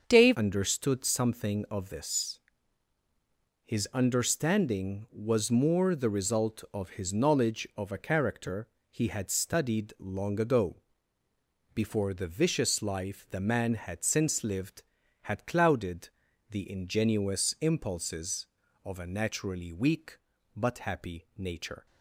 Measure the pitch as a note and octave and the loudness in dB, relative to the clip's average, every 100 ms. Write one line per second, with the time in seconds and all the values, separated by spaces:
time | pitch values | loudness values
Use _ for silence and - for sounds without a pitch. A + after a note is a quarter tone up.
0 | _ A#3 A#3+ A#3+ G#2 G2 F#2+ - C#3 C3 | _ 10 10 6 2 2 0 0 0 0
1 | - - A#2+ - G#2+ G#2 - G#2 F#2 D#2 | -2 0 0 0 -2 -2 -4 -6 -6 -10
2 | - - - - _ _ _ _ _ _ | -4 -4 -4 -10 _ _ _ _ _ _
3 | _ _ _ _ _ _ - G#2+ G2+ B2+ | _ _ _ _ _ _ -4 -4 -2 0
4 | B2+ B2 A#2+ - D3+ G#3 D3+ F#2+ F#2+ G2 | 2 2 0 0 2 2 2 0 -2 -8
5 | A2 - G#2+ A2+ G#2+ A#2 D3 F3 F#3 D#3+ | -12 -8 0 2 4 4 6 4 2 2
6 | B2 G2+ G2 A2 A2 - - G2+ F#2 - | 0 0 0 2 0 -2 -10 -8 -8 -6
7 | F2+ G2+ C#3+ D3 A2+ A2+ - - G2+ G2 | -4 2 4 4 2 -2 -10 -8 -8 -8
8 | - D#3+ A#2+ - - F#2 - _ _ - | -2 0 0 -4 -8 -8 -10 _ _ -4
9 | A#2 G#2+ F2+ - - E3+ B2 A2 G#2+ - | -2 -2 -4 -4 0 0 0 -2 -2 -12
10 | F#2+ F#2+ G2+ G2+ A2 B2+ F2+ - _ _ | -8 -4 -2 -2 2 2 2 -4 _ _
11 | _ _ _ _ _ _ _ - G#2 A2 | _ _ _ _ _ _ _ -4 -2 0
12 | G2 F#2 F2+ F2+ F3 - A#2 - G#2 F#2+ | -2 -2 -6 0 0 2 0 0 -2 -2
13 | F#2+ G2+ - F#2+ G2 A#2+ A#2 A2+ - E2 | -4 -10 -10 -2 0 2 2 -2 -6 -6
14 | - D3+ D#3 - A2 F#2+ F#2+ - _ _ | 0 2 2 0 -2 -4 -6 -16 _ _
15 | _ _ - G2+ - E3+ E3+ C3 F#2+ F2 | _ _ -8 -6 -2 4 4 4 0 -8
16 | - _ _ _ _ G#2 F#2 G2 F#2 G#2+ | -14 _ _ _ _ -8 -6 -8 -2 2
17 | A2+ G#2+ G2 F#2+ - - D#3 D#3+ G#2+ F2 | 4 2 0 0 -2 0 0 0 -2 -6
18 | - E2 E2+ - - _ _ _ G2 F#2 | -6 -8 -6 -8 -8 _ _ _ -12 -10
19 | F2+ G2 A2 - G2+ F#2 F2 E2+ C3+ D#3+ | -6 -2 -2 -2 -6 -6 -8 0 0 0
20 | - - _ _ _ G#2+ A#2+ - - F2+ | -6 -20 _ _ _ -4 -4 -2 -8 -8
21 | F#2 E2+ _ - F#2 E2 - - _ _ | -8 -12 _ -8 -8 -8 -10 -12 _ _